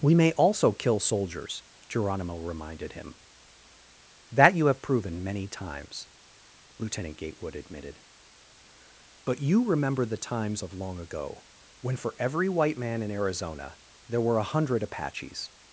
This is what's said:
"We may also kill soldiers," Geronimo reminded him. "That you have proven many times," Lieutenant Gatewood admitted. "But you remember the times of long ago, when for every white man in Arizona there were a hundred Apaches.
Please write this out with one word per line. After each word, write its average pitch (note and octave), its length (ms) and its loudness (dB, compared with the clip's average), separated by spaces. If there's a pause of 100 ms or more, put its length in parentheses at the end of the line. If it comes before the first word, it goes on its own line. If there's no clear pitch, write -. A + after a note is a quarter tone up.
"We D3 140 8
may E3 160 8
also D#3 400 4
kill G#2+ 280 2
soldiers," F2 640 -4 (240)
Geronimo G2 520 -2
reminded D#2+ 560 -8
him. - 220 -12 (1160)
"That C#3 220 8
you D#3 140 4
have C3+ 120 2
proven F#2+ 420 0
many G2 240 -4
times," D2+ 640 -10 (720)
Lieutenant F#2 380 -6
Gatewood D#2 400 -8
admitted. C#2+ 420 -12 (1300)
"But B2+ 160 0
you F3 240 4
remember C#3 420 2
the A2 180 -4
times G#2+ 380 -2
of F#2 100 -10
long F#2+ 280 -6
ago, D#2 420 -8 (380)
when B2 160 -2
for - 240 -4
every D3+ 280 0
white D#3 300 2
man A#2 240 -2
in G#2 80 -2
Arizona F2+ 680 -4 (320)
there A#2 120 0
were A#2 180 2
a G#2+ 100 0
hundred B2+ 360 0
Apaches. - 680 -10 (220)